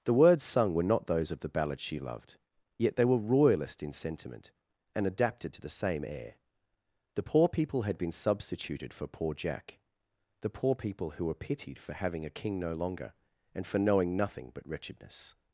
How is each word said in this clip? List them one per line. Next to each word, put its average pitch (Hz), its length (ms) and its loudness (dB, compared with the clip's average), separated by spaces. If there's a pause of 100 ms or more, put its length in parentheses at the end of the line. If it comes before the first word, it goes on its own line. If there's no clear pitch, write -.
The 123 120 2
words 156 280 8
sung 107 300 2
were 85 160 4
not - 200 2
those 82 220 2
of 73 120 -6
the 76 80 -6
ballad 73 300 -2
she 76 200 -6
loved, 60 380 -10 (400)
yet 113 180 0
they 120 80 4
were 123 320 4
royalist 101 480 4
in 73 80 -6
sentiment 71 600 -8 (440)
and 104 100 0
adapted 104 480 -2
to - 100 -16
the 82 80 -10
same 82 360 -2
air. 65 300 -10 (800)
The 101 80 -2
poor 156 260 4
people 135 360 -2
had 101 140 0
been 85 140 -2
substituted 85 840 -4
for - 140 -8
poor 80 260 -4
Jack - 460 -6 (600)
the 107 80 -4
poor 131 260 0
people 95 360 -6
who 87 140 -6
were 80 80 -2
pitied - 460 -8
for - 140 -12
having 87 300 -4
a 78 60 -8
king 98 300 -6
no 85 160 -2
longer 82 380 -6 (420)
and 92 100 -6
for - 140 0
knowing 98 360 4
nothing 92 380 -2
but - 160 -14
wretchedness. - 680 -12 (180)